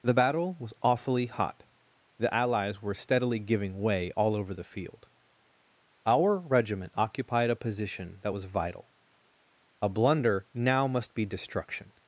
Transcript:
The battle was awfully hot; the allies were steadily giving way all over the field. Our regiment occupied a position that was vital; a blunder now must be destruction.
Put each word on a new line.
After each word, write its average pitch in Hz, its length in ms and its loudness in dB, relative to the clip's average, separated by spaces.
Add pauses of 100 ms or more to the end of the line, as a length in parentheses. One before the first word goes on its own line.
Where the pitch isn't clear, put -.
The 120 120 4
battle 156 440 2
was 117 140 -10 (100)
awfully 123 440 2
hot; - 380 -4 (540)
the - 160 0
allies 104 480 0
were 101 120 -4
steadily 123 440 0
giving 101 440 0
way 95 320 0
all 107 220 2
over 98 180 -4
the 90 180 -10
field. - 380 -12 (960)
Our 170 320 4
regiment 117 580 0
occupied 117 540 0
a 120 60 2
position 98 680 -6
that 101 140 -2
was 95 140 -6
vital; 87 440 -6 (920)
a 104 80 0
blunder 110 640 2
now 131 360 2
must 127 260 -4
be 110 120 -2
destruction. - 680 -8 (160)